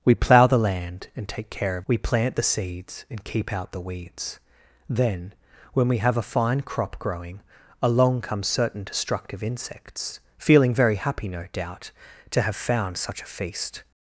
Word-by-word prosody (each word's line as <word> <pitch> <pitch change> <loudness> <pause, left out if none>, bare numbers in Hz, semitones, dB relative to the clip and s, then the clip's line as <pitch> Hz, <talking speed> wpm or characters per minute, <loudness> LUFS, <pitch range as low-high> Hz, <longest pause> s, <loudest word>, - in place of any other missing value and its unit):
We 120 - +7
plough 125 +1 +9
the 130 - +5
land 95 -4 -2
and 105 - -7
take 110 +1 -8
care 95 -2 -3
of 90 - -10
we 120 - +2
plant 120 +2 0
the - - +1
seeds 90 -5 -2
and 110 -6 -10
keep 110 0 -4
out 95 -1 -5
the 95 - -7
weeds. 90 -1 -8 0.5
Then, 100 -6 -1 0.4
when 125 -2 +4
we 125 -2 +2
have 120 +2 +2
a 120 - +1
fine 120 +4 0
crop - - -5
growing, 85 +3 -7 0.4
along 125 0 +4
come 105 -2 -4
certain 105 0 0
destructive - - -4
insects, 120 +2 -7 0.2
feeling 140 -5 +7
very 115 -4 +4
happy, 110 0 -4
no 85 -1 -8
doubt, 90 -2 -8 0.4
to - - +3
have - - -1
found 105 -7 -1
such - - -4
a - - -13
feast. - - -6
110 Hz, 175 wpm, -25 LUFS, 95-125 Hz, 0.5 s, plough